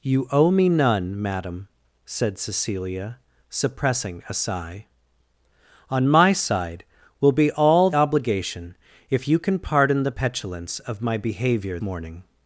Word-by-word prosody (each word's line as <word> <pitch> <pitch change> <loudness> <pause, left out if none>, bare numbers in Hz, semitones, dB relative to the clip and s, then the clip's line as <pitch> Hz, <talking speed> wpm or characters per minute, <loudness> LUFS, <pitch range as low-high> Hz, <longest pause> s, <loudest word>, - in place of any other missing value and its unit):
"You 135 -1 0
owe 150 +4 +5
me 185 0 +4
none, 110 - +1
madam," 95 -1 -6 0.4
said 105 -6 -4
Cecilia, 95 +2 -5 0.3
suppressing 120 -10 -2
a - - -8
sigh; 90 +4 -5 1.0
"on 130 0 +1
my 170 +6 +7
side 90 - -3 0.3
will 140 0 +6
be 150 +2 +3
all 160 +5 +5
obligation, 110 -12 -1 0.3
if 130 +1 -2
you 160 +2 +4
can 190 +2 -1
pardon 140 -3 +2
the 140 - -1
petulance 115 -10 -5
of 120 -3 -9
my 115 -2 -1
behaviour 110 -4 -3
morning." 90 -3 -9
120 Hz, 130 wpm, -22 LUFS, 95-140 Hz, 1.0 s, my